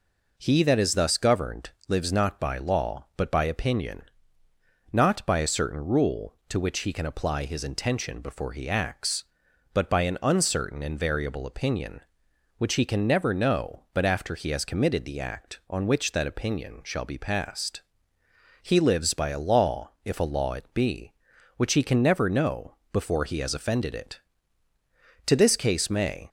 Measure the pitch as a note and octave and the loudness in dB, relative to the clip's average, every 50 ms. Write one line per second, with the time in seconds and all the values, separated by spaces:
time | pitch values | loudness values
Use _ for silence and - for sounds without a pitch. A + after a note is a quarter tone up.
0 | _ _ _ _ _ _ _ _ - - C3+ D#3+ E3 D3+ C3 A2 G2+ F2+ - F#2+ | _ _ _ _ _ _ _ _ 0 2 4 4 6 6 4 4 4 2 4 2
1 | E2+ D#2 - - - A#2 A#2+ G2 D#2 A#1 A1 A1+ - - _ _ _ - G2 F#2 | 2 2 2 2 4 4 4 4 2 -6 -8 -10 -14 -16 _ _ _ 0 0 0
2 | E2+ F2 F#2 G#2 G2+ G2 - _ - C#2 C2 C2 C2+ E2+ F#2+ E2 B1 A#1 G#1+ - | 2 2 2 2 2 2 0 _ -4 -4 -4 -4 -2 0 0 0 0 -2 -6 -8
3 | - _ _ - F#2 - - E2 D#2 D#2+ D#2 - - B2+ B2 A2 D#2 A1+ G1+ - | -12 _ _ -4 -2 0 2 2 2 2 -2 -2 -2 0 0 0 -2 -4 -10 -12
4 | - - _ _ _ _ _ _ _ _ _ _ _ _ _ _ _ - - A2 | -16 -20 _ _ _ _ _ _ _ _ _ _ _ _ _ _ _ -2 2 2
5 | C3 E3+ - - - - F#2+ E2 D#2 D2+ - - D2+ A#1 - D2+ D2 F2 A#2+ D3+ | 4 4 2 0 0 0 0 2 2 0 0 0 -2 -2 -2 -6 -2 0 2 2
6 | C#3 F2 B1 G#1+ G#1+ G#1 _ _ _ _ - G2 F2 F2+ - - - G#2 E2+ - | 2 2 0 -4 -8 -12 _ _ _ _ -2 -2 -2 0 -2 -2 -4 -4 -4 -2
7 | E2 D#2 - - - E2 D2+ C#2+ C#2+ C#2 E2+ D2+ - C#2 C2 - - B2 B2+ B2 | -4 -4 -4 -2 -2 0 0 0 -2 -4 -6 -6 -6 -6 -6 -4 -2 -2 -2 -2
8 | - - - A#1+ - - - - D2 B1+ C2 D2 C2 C#2 G2 A2 E2+ A#1 - _ | -4 -8 -8 -10 -10 -12 -8 -6 -8 -6 -6 -8 -4 -2 -2 -2 -2 -4 -8 _
9 | - - - - - _ _ _ _ _ _ _ _ _ _ G2+ F2+ - F#2+ F2+ | -4 -4 -4 -4 -6 _ _ _ _ _ _ _ _ _ _ 0 2 4 2 2
10 | F2 F2+ F#2 - - C3 E3+ F#3+ - - - D#2+ B1 - - D2 C#2+ D2+ D#2+ D2+ | 4 2 0 0 2 2 2 4 2 2 0 -2 -2 -4 -6 -6 -6 -4 -2 -2
11 | F2 D#2+ D2+ D2+ D2 C#2 C2 C#2+ C2 C#2 - - - C#3 B2+ F2+ C#2 - - - | 0 0 0 0 -2 -4 -4 -6 -8 -8 -8 -4 -2 -2 -2 -2 -4 -8 -12 -16
12 | _ _ _ _ _ _ _ _ _ _ _ _ A#2 G#2+ - - B2 - G#2+ G2+ | _ _ _ _ _ _ _ _ _ _ _ _ -2 0 2 0 0 2 2 2
13 | G2+ A2+ D3 F#3 - B2+ G2 F2+ A2 C3+ A2+ C#2 A1+ G1+ - - _ _ _ F#2 | 2 2 2 2 2 0 0 2 2 2 2 0 -2 -6 -12 -18 _ _ _ 0
14 | F2+ F#2+ F#2 F#2 - - E2+ - - D#2 D2 C#2+ - - - F#2 C3 E3+ C#3+ D#2+ | 2 2 0 0 -2 -8 -8 -6 -4 -4 -2 -2 -4 -4 -2 0 2 2 0 -2
15 | A#1+ C#2+ C#2+ C#2+ C2+ B1 A1 - _ _ - - _ _ F#2 F#2+ G2 G#2 C3+ C#3+ | -4 -6 -8 -6 -8 -8 -8 -12 _ _ -20 -20 _ _ -4 -2 0 0 0 0
16 | - - - E2 D2 C#2+ - - - A2 A2+ - - - - - - - - C#2+ | 0 -2 -2 -2 -2 -2 -4 -4 -4 -4 -4 -4 -8 -12 -16 -16 -14 -8 -6 -6
17 | C2 C2 C#2 - - - G#2 G2+ - - - - - - - - _ _ _ _ | -6 -6 -8 -8 -4 -2 -2 -2 -2 -4 -8 -8 -8 -8 -10 -12 _ _ _ _
18 | _ _ _ _ _ _ _ _ _ _ _ _ _ - F3+ F3+ E3 C3 F#2 E2 | _ _ _ _ _ _ _ _ _ _ _ _ _ 2 4 4 6 4 4 4
19 | D#2 - - - D2+ D2 C#2+ C#2+ D2 F2+ A2+ A#2+ G2+ D2+ A#1+ - - - _ _ | 0 -2 -2 0 -2 -2 -2 -4 0 4 6 6 6 4 0 -6 -10 -16 _ _
20 | _ - F2+ - F2 D2+ C#2+ C#2 C2+ C2 B1+ C2 - _ _ A#2 B2+ A#2 D2+ - | _ -8 -2 -2 -2 0 0 0 0 0 -2 -6 -10 _ _ 0 0 0 -2 -6
21 | A#1 - _ _ _ _ _ - - _ _ - B2 - - D#3 B2+ - B2+ A#2+ | -10 -18 _ _ _ _ _ -20 -20 _ _ -2 0 2 2 2 2 4 2 4
22 | A#2+ D3+ F#3 - A#2 F#2+ F#2 B2+ D#3 A2 C2 A#1 - - _ _ _ _ - G2+ | 6 4 4 4 2 2 2 2 2 0 -2 -4 -10 -16 _ _ _ _ -2 -2
23 | - - F2 D2+ D2 - F2+ D2+ C2+ C2+ - D2 - - A2+ B2 A2 D2 A#1 A1 | 0 0 0 0 0 -2 -2 -2 -2 -2 -4 -4 -2 -2 -2 0 -2 -2 -6 -8
24 | - - - - _ _ _ _ _ _ _ _ _ _ _ _ _ _ _ _ | -10 -12 -16 -18 _ _ _ _ _ _ _ _ _ _ _ _ _ _ _ _
25 | _ - _ _ _ - D3 C3 G3+ A#3 - - - A#2 F2+ - - - G#2 G#2 | _ -20 _ _ _ 2 6 6 6 4 4 2 0 0 0 0 -2 -2 0 0
26 | G2+ - F#2 - - - | 0 -2 -4 -8 -14 -18